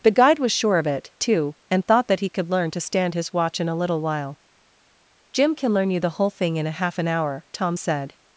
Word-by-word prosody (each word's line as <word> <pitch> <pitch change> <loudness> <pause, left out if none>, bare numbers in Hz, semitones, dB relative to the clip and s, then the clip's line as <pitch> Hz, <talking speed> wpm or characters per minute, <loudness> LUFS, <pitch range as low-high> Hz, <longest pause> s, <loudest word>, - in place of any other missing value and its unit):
The 220 - +8
guide 265 +8 +7
was 245 -4 +1
sure 210 -4 +3
of 160 -2 0
it, 140 -2 -3
too, 155 -11 +1
and 185 0 +1
thought 230 +4 +5
that 195 -1 +2
he 195 - -1
could 180 -1 -4
learn 180 -3 0
to 175 - -5
stand 180 0 -1
his 165 -1 -4
watch 165 -2 -1
in 170 -1 -1
a 165 - -2
little 170 -2 -1
while. 150 -3 -4 0.9
"Jim 285 +4 +3
can 255 -8 -1
learn 195 -1 +2
you 180 -1 0
the 175 -2 -2
whole 200 0 +2
thing 175 -5 -2
in 155 -1 -2
a 155 - -3
half 175 +2 -3
an 170 - -1
hour," 160 -3 -2
Tom 175 -2 -2
said. 150 -5 -3
175 Hz, 250 wpm, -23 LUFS, 160-195 Hz, 0.9 s, The